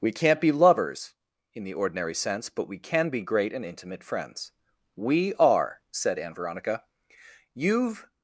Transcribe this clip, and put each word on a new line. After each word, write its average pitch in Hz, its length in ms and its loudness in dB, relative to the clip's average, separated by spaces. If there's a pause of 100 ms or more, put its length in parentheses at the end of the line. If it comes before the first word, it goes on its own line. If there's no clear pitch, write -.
We 113 100 0
can't 156 300 4
be 160 100 6
lovers 143 600 4 (400)
in 110 100 -12
the 95 120 -8
ordinary 85 400 -2
sense, 104 340 -4
but - 180 -6
we 95 120 -12
can 165 320 -2
be 123 100 -4
great 104 320 0
and 127 100 -6
intimate 92 400 -12
friends." - 480 -8 (440)
"We 160 400 0
are," 95 460 4 (100)
said - 280 -2
Ann 82 160 -10
Veronica. 90 500 -6 (720)
"You've 220 540 -2 (160)